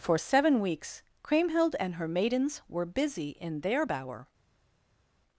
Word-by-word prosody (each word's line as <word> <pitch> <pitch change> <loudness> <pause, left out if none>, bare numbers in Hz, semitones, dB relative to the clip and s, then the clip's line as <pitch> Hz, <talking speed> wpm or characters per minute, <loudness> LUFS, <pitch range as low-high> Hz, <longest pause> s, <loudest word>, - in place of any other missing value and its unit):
For 170 -2 +3
seven 270 - +4
weeks 175 -6 -4 0.2
Kriemhild 330 +1 +2
and 185 -2 -3
her 165 -1 -4
maidens 250 - 0
were 175 +1 -3
busy 175 - -3
in 155 0 -8
their 255 +11 +1
bower. 130 - -5
190 Hz, 135 wpm, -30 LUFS, -, 0.2 s, seven